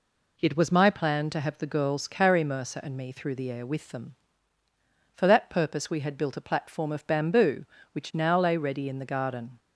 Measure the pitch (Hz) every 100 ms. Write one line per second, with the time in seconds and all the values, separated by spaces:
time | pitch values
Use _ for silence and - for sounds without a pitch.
0 | _ _ _ _ 160 139 165 180 202 -
1 | 156 147 151 160 143 - 151 151 139 139
2 | - - 190 180 151 135 123 - 156 131
3 | 131 131 147 127 127 120 123 151 - 127
4 | 127 131 _ _ _ _ _ _ _ _
5 | _ - 185 220 - 180 156 151 - 160
6 | 143 139 147 - - 151 - - 151 151
7 | - 156 156 226 180 117 - - - 156
8 | - 160 160 175 180 170 143 139 139 135
9 | 131 135 131 123 117 120 _